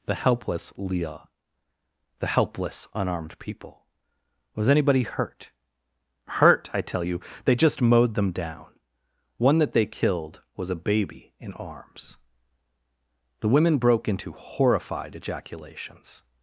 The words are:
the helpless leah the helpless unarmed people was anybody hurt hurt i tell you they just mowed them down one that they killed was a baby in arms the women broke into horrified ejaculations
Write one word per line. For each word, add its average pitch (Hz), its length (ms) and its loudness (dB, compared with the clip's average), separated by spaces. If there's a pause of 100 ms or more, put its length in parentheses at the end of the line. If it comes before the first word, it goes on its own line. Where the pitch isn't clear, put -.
the 98 100 -2
helpless 120 600 -2
leah 87 500 -4 (920)
the 90 60 -2
helpless - 680 -2
unarmed 87 460 -4
people - 480 -12 (680)
was 110 140 2
anybody 139 340 4
hurt - 480 -6 (760)
hurt - 440 4
i 101 100 0
tell 90 220 -2
you 87 200 -2 (240)
they 127 100 4
just 151 260 2
mowed 120 340 4
them 101 160 0
down 80 360 -8 (720)
one 139 220 4
that 151 140 0
they 110 120 4
killed 87 580 -4 (120)
was 90 140 -6
a 90 60 -2
baby 101 640 -2
in - 140 -12
arms - 640 -14 (1200)
the 110 100 -2
women 156 280 4
broke 120 320 2
into 92 240 -4
horrified 87 840 -2
ejaculations 80 1080 -12 (200)